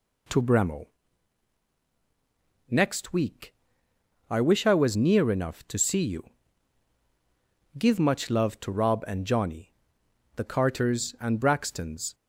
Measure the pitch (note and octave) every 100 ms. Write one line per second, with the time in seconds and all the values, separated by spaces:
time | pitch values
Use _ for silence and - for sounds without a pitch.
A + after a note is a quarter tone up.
0 | _ _ _ C#3 B2 A#2 F#2 D2 - _
1 | _ _ _ _ _ _ _ _ _ _
2 | _ _ _ _ _ _ _ B2 G3 -
3 | - F3+ B2 _ - _ _ _ _ _
4 | _ _ _ A2+ C3 G#3 A3 F#3 C3+ G#2
5 | C#3+ G#3 C3 F#2+ E2+ - - G#2+ - G3
6 | D3 E2+ - _ _ _ _ _ _ _
7 | _ _ _ _ _ _ _ C#3 A3+ G#3
8 | D3 C3+ - A2+ A2 - - G2 A2+ A2
9 | - F#2+ F#2 A#2+ G2 D#2+ - _ _ _
10 | _ _ _ - A2 - C3 C3 B2 A#2+
11 | - - A#2 A2+ C3+ C#3+ - - E2 D#2
12 | - -